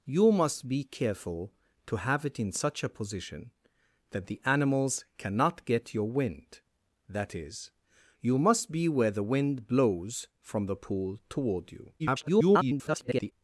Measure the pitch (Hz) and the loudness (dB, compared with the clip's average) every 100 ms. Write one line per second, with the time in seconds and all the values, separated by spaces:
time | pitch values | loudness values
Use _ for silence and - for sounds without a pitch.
0 | - 151 220 202 151 - 123 135 135 - | -2 4 6 6 2 0 -4 -4 -4 -2
1 | 117 98 - 85 95 _ _ _ - 110 | -2 -2 -6 -6 -8 _ _ _ -6 -4
2 | 104 147 147 - 104 - 147 - 127 - | 0 -2 -2 -4 -4 -2 -4 -4 -8 -6
3 | 104 101 - 76 120 _ _ _ _ _ | -8 -8 -10 -12 -14 _ _ _ _ _
4 | _ 101 95 110 131 143 139 135 135 - | _ -10 -6 -4 0 2 2 2 0 -4
5 | - - - 104 160 - - 117 - 113 | -8 -10 -4 2 0 0 -2 -2 0 -4
6 | 107 127 127 71 _ - _ _ _ _ | -2 0 -2 -6 _ -20 _ _ _ _
7 | - 101 101 92 73 - - _ _ _ | -10 -6 -6 -8 -10 -14 -18 _ _ _
8 | _ _ 120 127 180 226 - 160 170 143 | _ _ 0 4 4 2 0 -2 0 2
9 | 110 101 104 135 143 135 104 127 123 90 | 2 0 0 0 0 -2 0 4 4 2
10 | 95 120 - _ - 110 98 95 - 98 | -6 -10 -14 _ -6 -4 -2 -6 -4 -4
11 | 95 101 _ - 127 90 85 - - _ | -4 -8 _ -4 -2 -4 -6 -18 -20 _
12 | 151 135 - 202 220 202 131 143 - 151 | -4 -2 2 4 6 6 6 0 -2 -4
13 | - 127 104 _ | -2 -2 -2 _